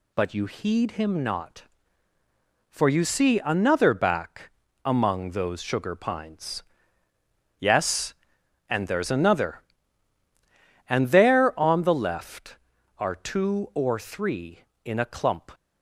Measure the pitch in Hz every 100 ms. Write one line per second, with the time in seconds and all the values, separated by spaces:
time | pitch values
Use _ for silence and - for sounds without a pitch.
0 | _ - 104 104 101 - 214 226 233 -
1 | 208 180 123 92 82 - _ _ _ _
2 | _ _ _ _ _ _ _ - 143 151
3 | 170 - 277 226 143 170 233 302 190 110
4 | 95 85 85 - - _ _ _ 135 127
5 | 110 92 92 95 90 87 - 113 92 87
6 | - 82 78 78 - - _ _ _ _
7 | _ _ _ _ _ _ 98 123 - -
8 | - _ _ _ _ _ _ 107 95 87
9 | 90 131 190 180 90 - _ _ _ _
10 | _ _ _ _ _ _ _ _ _ 123
11 | 127 175 233 262 262 - 156 165 175 156
12 | 98 85 - - - - _ _ _ _
13 | 98 90 - 196 196 202 202 147 127 113
14 | - - 208 104 85 85 _ _ - 113
15 | 123 - 131 87 - - _ _